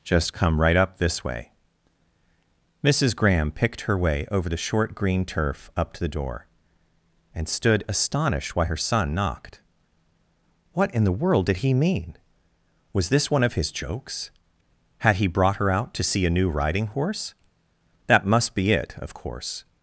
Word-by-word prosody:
Just - - +1
come 80 -2 +1
right 80 +1 +5
up 95 0 +3
this 85 -2 -1
way." - - -7 1.3
Missus 140 -4 +4
Graham 90 -8 +2
picked 115 +9 -2
her 100 -3 0
way 80 -5 0
over 95 -3 -1
the 85 - -3
short 110 +6 -1
green 95 -2 0
turf 80 -5 -4
up - - -2
to - - -14
the - - -2
door 70 -4 -7 0.9
and 80 -1 -6
stood 105 +6 +2
astonished 105 -4 0
why 85 - +2
her 80 -1 -3
son 75 -1 0
knocked. 100 +2 -4 1.1
What 195 +3 +1
in 110 - +3
the 95 - +3
world 155 - +2
did 95 -1 +1
he 135 +7 +1
mean? 140 - 0 0.8
Was 95 -3 0
this 140 0 +3
one 145 -4 +3
of 120 - +2
his - - -1
jokes? - - -7 0.7
Had 110 -3 +4
he 105 -1 +2
brought 95 +3 +2
her 100 - +1
out 95 0 -1
to - - -2
see 95 -2 +2
a 85 0 +1
new 95 +1 +2
riding 75 +7 -1
horse? 160 - -4 0.7
That - - +6
must 115 +3 +3
be 100 +1 +1
it, 110 - +1
of - - -11
course. 60 +1 -8
95 Hz, 170 wpm, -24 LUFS, 85-115 Hz, 1.3 s, That